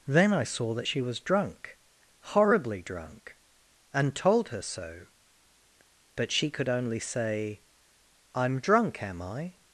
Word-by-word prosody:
Then 175 +9 +6
I 195 - +2
saw 115 -2 -3
that 120 - -5
she 135 - 0
was 125 -2 -4
drunk, 205 - -1 0.4
horribly 205 - +3
drunk, 85 -3 -13 0.6
and 140 -1 +1
told 210 +4 +4
her - - -7
so, 85 +1 -9 1.1
but - - -2
she 155 - +3
could 140 -2 -3
only 125 -2 -1
say, 110 -3 -4 0.7
"I'm 125 +1 0
drunk, 215 - +3
am 95 -4 -8
I?" 150 - -9
125 Hz, 135 wpm, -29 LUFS, -, 1.1 s, Then